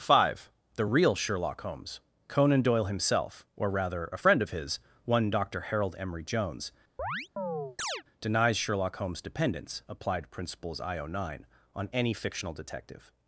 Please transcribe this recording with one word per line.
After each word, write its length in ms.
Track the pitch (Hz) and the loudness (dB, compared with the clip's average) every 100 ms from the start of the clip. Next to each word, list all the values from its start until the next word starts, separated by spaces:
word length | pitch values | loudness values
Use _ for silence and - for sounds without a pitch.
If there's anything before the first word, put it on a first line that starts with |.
Five, 480 | - 135 90 - - _ _ - | 8 6 6 0 -12 _ _ -2
The 80 | |
Real 300 | 104 131 175 | 2 6 4
Sherlock 460 | 98 - 95 82 69 | 4 -2 -2 -2 -4
Holmes 400 | 98 71 - - _ _ - | -8 -8 -12 -16 _ _ -2
Conan 320 | - 143 139 | 4 6 6
Doyle 240 | 123 113 | 6 4
himself, 600 | 98 98 - 104 - - - - | 2 -2 0 0 0 -10 -20 -2
or 120 | 104 | 0
rather 360 | 98 92 87 82 | 2 0 -2 -6
a 40 | 92 | 2
friend 240 | 185 107 | 4 6
of 100 | 104 | 2
his, 280 | 87 71 - _ _ | -2 -6 -8 _ _
one 260 | - 117 107 | 0 2 4
Doctor 300 | 104 98 90 | 0 0 -4
Harold 380 | - 107 98 85 | -2 -2 -2 -2
Emery 240 | 95 82 | -6 -6
Jones, 480 | 78 117 92 62 - _ _ - 659 - - - - 480 403 381 - 480 - _ | -2 -2 -2 -4 -12 _ _ -8 -6 -6 -8 -6 -4 -4 -6 -8 -6 -6 -10 _
denies 360 | 107 110 117 110 | -2 2 2 2
Sherlock 380 | - 101 92 | -2 0 -2
Holmes' 260 | - 95 87 | -2 -6 -6
dependence 600 | - - 156 80 - - - | -8 -2 -2 -2 -8 -14 -12
APPLIED 420 | - - 90 78 | -6 -4 -4 -6
PRINCIPLES 480 | - 90 - 87 80 | -10 -10 -8 -8 -6
I 180 | 90 87 | -6 -6
O 100 | 76 | -4
nine 380 | 98 85 73 - _ _ | -4 -6 -8 -14 _ _
on 140 | - 101 | -8 -4
any 220 | 127 120 | 0 0
fictional 400 | 107 101 - 90 | 0 -4 -4 -6
detective. 580 | 80 71 - - - - _ | -8 -8 -10 -10 -18 -18 _